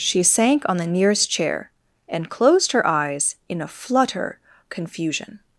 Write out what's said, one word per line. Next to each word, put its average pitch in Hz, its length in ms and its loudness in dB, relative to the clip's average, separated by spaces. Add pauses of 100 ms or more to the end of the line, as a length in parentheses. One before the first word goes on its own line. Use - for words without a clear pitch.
She 180 200 0
sank 247 440 2
on 185 100 0
the 170 100 -4
nearest 190 420 2
chair, 147 400 -4 (400)
and 165 180 -4
closed 320 440 4
her 254 160 2
eyes 147 480 -2 (120)
in 170 140 -4
a 147 60 -8
flutter - 720 -2 (300)
confusion. - 720 -6 (200)